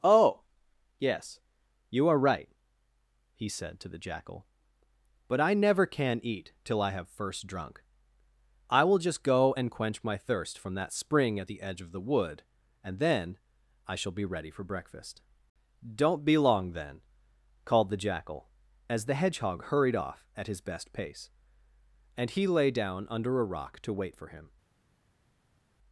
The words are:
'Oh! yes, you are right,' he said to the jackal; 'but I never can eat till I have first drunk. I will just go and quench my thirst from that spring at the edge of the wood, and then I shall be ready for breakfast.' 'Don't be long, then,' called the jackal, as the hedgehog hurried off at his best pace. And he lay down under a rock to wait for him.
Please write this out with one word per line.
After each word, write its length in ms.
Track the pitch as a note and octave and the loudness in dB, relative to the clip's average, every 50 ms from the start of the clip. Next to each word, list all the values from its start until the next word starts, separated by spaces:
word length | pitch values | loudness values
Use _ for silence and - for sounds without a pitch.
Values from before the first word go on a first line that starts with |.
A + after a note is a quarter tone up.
| - | 8
'Oh! 400 | F#3 G#3+ A3+ G#3 B2+ - - _ _ _ _ _ _ _ _ _ _ _ _ | 8 8 8 8 6 4 0 _ _ _ _ _ _ _ _ _ _ _ _
yes, 400 | C3+ C3 G#2+ - - - - - _ _ _ _ _ _ _ _ _ _ | -2 0 0 -2 -6 -14 -18 -18 _ _ _ _ _ _ _ _ _ _
you 180 | - B2 D3 | 2 4 4
are 100 | E3+ D#3+ | 6 6
right,' 340 | C#3 C3 C#3 B2 D#2 - _ _ _ _ _ _ _ _ _ _ _ _ _ _ _ _ _ _ | 6 4 4 2 2 -4 _ _ _ _ _ _ _ _ _ _ _ _ _ _ _ _ _ _
he 120 | _ A2+ | _ -8
said 320 | G2+ - - - D#2+ E2+ - | -8 -6 -6 -8 -10 -10 -12
to 100 | - F2+ | -14 -14
the 100 | E2+ E2+ | -14 -12
jackal; 480 | - F#2 D#2+ D#2+ - - F2 F#2+ - _ _ _ _ _ _ _ _ _ _ _ _ _ _ _ _ | -10 -8 -10 -10 -10 -14 -16 -16 -18 _ _ _ _ _ _ _ _ _ _ _ _ _ _ _ _
'but 120 | _ B2+ C3 | _ 0 2
I 140 | D3+ F3 G#3 | 2 2 4
never 320 | G#3 G3+ G#3 G3+ F#3 F#3 | 4 4 4 4 4 2
can 340 | - - - C#3 B2+ A#2 A#2 - | 2 2 0 0 0 0 0 -2
eat 300 | A#2+ A2 F#2 - - _ _ _ | -4 -4 -4 -8 -16 _ _ _
till 180 | - A#2 G#2+ | 0 0 2
I 80 | G2+ G2 | 2 0
have 180 | F#2+ F#2 F2 | -2 -4 -8
first 380 | - - - G#2 F#2+ F#2 - - | -10 -8 -6 -6 -6 -6 -8 -10
drunk. 380 | F#2 F#2+ F2+ D#2 - - - _ _ _ _ _ _ _ _ _ _ _ _ _ _ _ _ _ | -8 -8 -8 -8 -10 -12 -18 _ _ _ _ _ _ _ _ _ _ _ _ _ _ _ _ _
I 160 | - B2 C3 D3+ | 2 4 4 6
will 140 | F3+ G3+ | 6 4
just 260 | F#3 E3 F3 D3+ - _ | 4 2 -2 -4 -2 _
go 300 | C#3 B2+ B2+ C3 C3+ C3 | 4 6 6 6 4 4
and 140 | C3+ B2+ A#2 | 2 -2 -4
quench 320 | - - A2+ A2 G#2 - - | -2 -2 -2 -2 -2 -4 -4
my 120 | A2+ G#2 | -6 -6
thirst 420 | F#2+ _ - A#2+ F#2 E2 - - | -6 _ -4 -4 -4 -4 -8 -12
from 160 | - - G2 F#2 | -10 -8 -6 -6
that 180 | F#2+ F#2 - - | -6 -6 -6 -8
spring 440 | - - _ D3 D3+ C3+ A#2 G#2+ | -12 -4 _ 4 4 4 4 0
at 120 | G2+ F#2 | -2 -6
the 140 | - G#2+ - | -8 -12 -10
edge 200 | F#2+ G2 F#2+ E2+ | -8 -8 -8 -8
of 100 | F#2 E2+ | -12 -12
the 100 | E2+ F#2+ | -10 -10
wood, 420 | F#2 B2 D3 A#2+ F#2 D#2+ D2+ D2+ _ _ _ _ _ _ _ _ - | -4 0 2 2 0 0 -6 -14 _ _ _ _ _ _ _ _ -10
and 160 | F#2+ F#2+ F#2+ | -10 -4 -2
then 400 | D3 E3+ D#3 G#2+ E2+ F2 G2 _ _ _ _ _ _ _ _ _ _ | 0 0 2 0 -2 -6 -10 _ _ _ _ _ _ _ _ _ _
I 80 | - F#2+ | -8 -8
shall 160 | F2+ - G2 | -6 -6 -6
be 140 | F2 G2+ G2+ | -4 -4 -6
ready 260 | F#2 F#2+ E2 D#2 D#2+ | -4 -6 -8 -8 -12
for 120 | - - G2+ | -12 -12 -10
breakfast.' 580 | F2+ G2+ F2+ - - - - - - - - _ _ _ _ _ _ _ _ _ _ _ _ - A#2 G#2+ | -8 -8 -8 -8 -12 -18 -18 -16 -18 -20 -20 _ _ _ _ _ _ _ _ _ _ _ _ -18 -16 -2
'Don't 280 | G#2+ D3 D#3 F3 D3 C#3+ | 2 2 2 2 2 2
be 140 | D3+ D#3 | 2 4
long, 360 | D#3 C#3+ C3 A2 G2 F#2 F2+ E2 | 6 6 6 4 4 0 -4 -8
then,' 280 | E2 D2+ C#2+ C2+ C2+ _ _ _ _ _ _ _ _ _ _ _ _ _ | -8 -10 -10 -14 -18 _ _ _ _ _ _ _ _ _ _ _ _ _
called 240 | - B2 A2+ G#2+ F#2+ | 4 4 4 4 4
the 80 | G#2 | -2
jackal, 520 | F#2+ F#2+ G#2 F#2 E2 - - D#2 C#2+ - _ _ _ _ _ _ _ _ | -4 -4 -4 -4 -6 -8 -12 -14 -14 -14 _ _ _ _ _ _ _ _
as 180 | - A#2+ A2+ G#2+ | -6 -4 -4 -2
the 100 | B2+ C#3 | -2 -2
hedgehog 480 | C#3 F#3 F#3+ D#3+ - A2+ G2 F2+ E2+ - | 0 0 -2 -2 -2 -4 -4 -4 -4 -6
hurried 300 | - C#3+ C#3+ C#3 B2+ A2+ | -2 2 2 4 2 2
off 320 | G2+ D2 C#2 - - _ _ _ | 0 -4 -6 -10 -14 _ _ _
at 120 | - G2 | -10 -8
his 140 | A2 G2+ F2+ | -6 -8 -8
best 300 | _ F2+ E2+ E2 - - | _ -10 -10 -10 -12 -12
pace. 400 | - - F#2+ C#2+ - - - - _ _ _ _ _ _ _ _ _ _ _ _ _ _ _ _ _ | -10 -10 -10 -10 -12 -16 -20 -20 _ _ _ _ _ _ _ _ _ _ _ _ _ _ _ _ _
And 140 | - A#2+ A#2+ | -6 -6 -4
he 160 | - F#3+ G3 | -2 0 0
lay 240 | F#3+ F3 D#3+ C#3+ C#3 | 2 2 4 2 2
down 380 | A#2+ A#2+ G#2 F#2+ F#2 F#2+ G2+ - | 2 0 -4 -2 -6 -8 -8 -6
under 300 | A2+ A2+ A2+ B2 C3 C3 | -6 -4 -2 0 0 0
a 60 | A#2 | 0
rock 340 | G2 F2+ D#2 C2+ - - - | -2 -4 -8 -8 -10 -14 -12
to 140 | - A#2+ G#2 | -8 -6 -4
wait 220 | G2 F#2+ F2+ - | -4 -6 -8 -8
for 120 | - E2+ | -14 -18
him. 240 | - - D2+ D#2+ - _ _ _ _ _ _ _ _ _ _ _ _ _ _ _ _ _ _ _ _ _ _ _ _ _ _ _ _ | -18 -16 -20 -20 -20 _ _ _ _ _ _ _ _ _ _ _ _ _ _ _ _ _ _ _ _ _ _ _ _ _ _ _ _